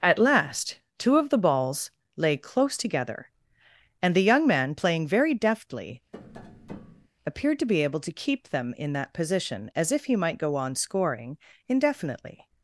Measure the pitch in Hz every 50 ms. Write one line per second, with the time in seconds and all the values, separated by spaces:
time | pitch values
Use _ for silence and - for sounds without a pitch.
0 | - 175 - - 220 269 294 214 151 131 - - - - - _ _ _ _ _
1 | - 240 277 311 302 277 294 240 180 165 139 131 131 127 143 - - - _ _
2 | _ _ _ - 160 156 147 135 - - - 254 269 277 - - - 208 - 139
3 | 127 117 110 - - _ _ _ _ _ _ _ _ _ _ _ _ _ _ _
4 | - 180 170 185 190 208 240 294 320 277 175 135 131 135 151 - - 180 165 160
5 | 160 143 180 226 285 320 294 214 - 214 226 - - _ 135 113 90 87 117 -
6 | _ _ - - - - - - - - - - - - - - - - - _
7 | _ _ _ _ _ 160 - - - 294 311 294 320 233 208 156 147 143 139 160
8 | - - - - - - 269 - _ - - 135 123 120 - - 151 147 143 139
9 | 139 - _ - 165 151 190 180 - - 127 98 107 110 _ - 165 - 277 294
10 | - - 247 208 170 165 - - 160 151 147 139 131 131 131 - - - - 190
11 | 185 160 127 113 117 123 147 _ _ - _ _ _ - 254 262 277 294 277 -
12 | - 147 113 - - - - _ - _ _ _